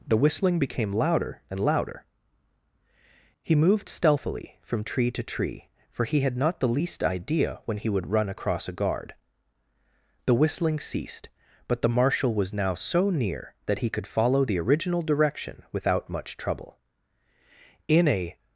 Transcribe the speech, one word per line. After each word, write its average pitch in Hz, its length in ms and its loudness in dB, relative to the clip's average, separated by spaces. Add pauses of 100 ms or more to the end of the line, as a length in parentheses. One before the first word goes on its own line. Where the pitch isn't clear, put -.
The 113 100 2
whistling 170 420 2
became 117 340 -2
louder 127 560 -2
and 95 100 -4
louder. 123 460 -2 (1400)
He 165 120 2
moved 175 340 4
stealthily - 720 0
from 107 220 -4
tree 120 280 0
to 117 120 -6
tree, 69 460 -6 (220)
for - 140 -2
he 147 160 0
had 127 160 -2
not 147 220 0
the - 80 2
least 135 360 0
idea 92 640 0
when 107 120 -2
he 110 120 -2
would 95 220 0
run 107 180 2
across 92 380 -4
a 90 60 -8
guard. 92 420 -4 (1080)
The 127 80 4
whistling 156 460 2
ceased, - 500 -4 (380)
but 120 140 0
the 120 80 2
marshal 123 440 2
was 101 200 0
now 98 200 0
so 180 360 0
near 107 460 -2 (100)
that 104 140 0
he 117 100 0
could 101 180 -4
follow 127 380 2
the 104 140 0
original 156 420 0
direction 151 720 -2
without 92 380 0
much 85 280 -6
trouble. - 400 -6 (1120)
In 165 200 6
a 92 280 0 (200)